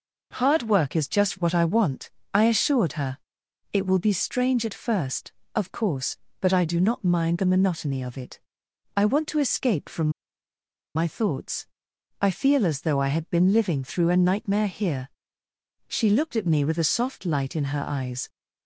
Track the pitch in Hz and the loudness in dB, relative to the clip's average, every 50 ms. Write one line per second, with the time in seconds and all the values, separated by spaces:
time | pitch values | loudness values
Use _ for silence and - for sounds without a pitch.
0 | _ _ _ _ _ _ - - 247 277 302 320 254 214 214 185 147 - - 165 | _ _ _ _ _ _ -6 0 2 2 2 2 2 2 2 2 2 2 0 -2
1 | 147 - - 202 202 - - - 175 170 175 175 170 165 190 226 208 147 131 - | -2 0 0 0 0 0 -2 -2 -2 0 2 2 0 2 2 2 0 0 -2 -6
2 | - - _ - - _ - 208 220 233 220 - - - 285 254 190 147 - 151 | -12 -20 _ -20 -20 _ 0 2 2 2 2 0 0 0 2 2 2 0 -2 -2
3 | 139 135 135 _ _ _ _ _ _ _ _ _ _ _ - 196 190 185 185 185 | -4 -4 -4 _ _ _ _ _ _ _ _ _ _ _ -4 -2 0 2 0 2
4 | 180 214 196 - - - - 247 254 254 262 240 - 220 - - - - 226 190 | 2 0 -2 -2 -6 -4 -2 -2 0 0 0 0 -2 -4 -8 -6 -4 -2 -2 -2
5 | 143 131 - - - - _ - - _ _ 220 185 - - - 233 196 143 131 | -2 -4 -6 -8 -12 -14 _ -20 -20 _ _ -4 -4 -4 -6 -4 -2 -2 -2 -2
6 | 131 - - _ - - - _ - 180 190 185 180 156 175 170 185 214 240 - | -6 -8 -10 _ -18 -20 -10 _ 0 2 2 2 0 0 0 0 0 0 0 0
7 | - 175 175 170 165 165 175 - 190 185 185 185 190 190 170 - - 143 135 131 | 0 0 0 2 0 0 0 0 0 2 2 2 2 0 0 -2 -4 -4 -4 -4
8 | 127 127 123 135 123 - - _ _ _ _ _ _ _ _ _ _ _ _ 202 | -4 -6 -8 -8 -10 -10 -14 _ _ _ _ _ _ _ _ _ _ _ _ 0
9 | 208 208 247 302 311 - - 302 285 - - - - 254 202 147 - - - - | 0 2 2 0 -2 0 -2 -2 -2 -2 -4 -2 0 0 0 0 -2 -6 -4 -2
10 | 156 151 - _ _ _ _ _ _ _ _ _ _ _ _ _ _ _ _ 156 | 0 0 0 _ _ _ _ _ _ _ _ _ _ _ _ _ _ _ _ -2
11 | 170 160 - - 226 190 143 131 - - - - - _ _ _ _ _ _ _ | -2 -2 -2 0 0 0 0 -2 -6 -8 -10 -10 -10 _ _ _ _ _ _ _
12 | _ _ _ _ - 196 180 - - 269 285 277 214 170 147 - _ 160 147 139 | _ _ _ _ 0 0 0 0 0 2 2 4 2 0 0 0 _ 0 0 2
13 | 135 135 143 160 160 _ - 170 180 185 202 226 202 - 156 135 131 - - 180 | 2 0 0 -2 -2 _ 0 2 4 4 4 2 2 2 -2 -2 -2 -4 -2 0
14 | 170 170 180 180 180 180 190 208 _ - 202 208 214 196 - - 220 175 143 131 | 2 4 4 4 4 2 2 0 _ -2 0 0 0 -2 -2 -2 -2 -2 -2 -2
15 | 127 - _ _ _ _ _ _ _ _ _ _ _ _ _ _ _ _ - - | -6 -10 _ _ _ _ _ _ _ _ _ _ _ _ _ _ _ _ -4 0
16 | - 208 202 247 320 _ - 226 175 170 156 147 143 147 160 170 160 - - - | 2 4 4 2 2 _ -2 -2 0 2 2 2 2 0 0 0 -2 -2 0 -2
17 | 247 262 - - - 180 156 139 135 139 - 160 143 135 143 147 - - 147 135 | -2 -4 -4 -6 -4 -2 0 0 -2 -2 -2 -2 -2 -2 -2 -4 -4 -2 -4 -4
18 | 131 127 123 123 - - _ _ _ _ _ _ _ | -4 -4 -6 -8 -10 -12 _ _ _ _ _ _ _